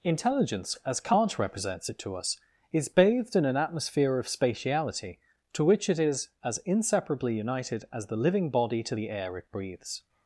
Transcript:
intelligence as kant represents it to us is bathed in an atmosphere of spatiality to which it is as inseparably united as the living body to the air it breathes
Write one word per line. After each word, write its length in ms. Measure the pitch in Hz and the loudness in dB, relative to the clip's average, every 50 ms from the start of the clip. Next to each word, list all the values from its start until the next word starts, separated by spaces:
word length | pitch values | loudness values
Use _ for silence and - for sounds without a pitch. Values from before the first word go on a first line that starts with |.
| - | 0
intelligence 720 | 180 165 156 - 240 277 277 202 123 110 95 92 - - - _ | 0 -2 2 0 0 2 2 2 2 0 -4 -4 -6 -10 -6 _
as 160 | 131 127 - | -4 -4 -4
kant 400 | - - 175 202 226 196 - - | 0 2 4 4 4 2 0 -2
represents 520 | 104 95 - 110 98 98 92 85 - - | -2 -2 -2 -4 -6 -4 -6 -6 -8 -10
it 100 | 113 - | -10 -8
to 160 | - 104 95 | -8 -8 -8
us 240 | 90 - - - - _ _ _ _ _ _ | -6 -6 -6 -6 -6 _ _ _ _ _ _
is 160 | - 160 143 | -2 -2 -2
bathed 480 | - _ - 185 202 240 254 226 - - | 4 _ 6 6 6 6 2 -2 0 2
in 100 | 190 147 | 2 2
an 120 | 135 127 | 4 2
atmosphere 600 | 135 156 - 170 156 - - - 147 139 135 131 127 | 0 -2 -2 -4 -6 -6 -2 2 2 2 4 2 0
of 100 | 117 - | -2 -4
spatiality 920 | - - 135 123 113 - - 127 139 156 156 113 - - - 92 87 _ _ _ _ _ _ _ | -2 0 0 0 0 -2 -4 -2 -2 -2 -2 -4 -6 -6 -10 -10 -14 _ _ _ _ _ _ _
to 120 | - - 151 | -2 2 4
which 240 | 160 208 208 - - | 4 4 4 4 0
it 100 | 175 156 | 2 2
is 300 | 160 151 139 127 - _ _ _ - | 2 2 2 0 -6 _ _ _ -6
as 140 | 127 110 - | -6 -6 -4
inseparably 800 | - - 185 226 214 - 214 190 - - 147 127 - 120 113 | -2 0 0 0 2 2 0 0 0 -2 -4 -2 0 0 0
united 480 | 110 104 120 131 127 127 - 123 107 - _ | 0 -2 -2 -4 -4 -4 -4 -6 -6 -6 _
as 140 | - 117 104 | -10 -10 -6
the 100 | - 113 | -4 -2
living 320 | 110 120 170 185 202 180 147 | 2 2 2 2 2 0 0
body 340 | 120 123 120 117 120 117 113 | 2 0 0 0 -2 -4 -4
to 100 | - | -4
the 160 | 120 107 107 107 | -4 -4 -4 -4
air 300 | 107 101 95 92 90 90 | -4 -6 -6 -6 -8 -10
it 120 | - _ | -12 _
breathes 520 | - 101 95 95 90 - - - - - _ _ _ _ _ | -10 -8 -8 -8 -10 -12 -12 -14 -14 -14 _ _ _ _ _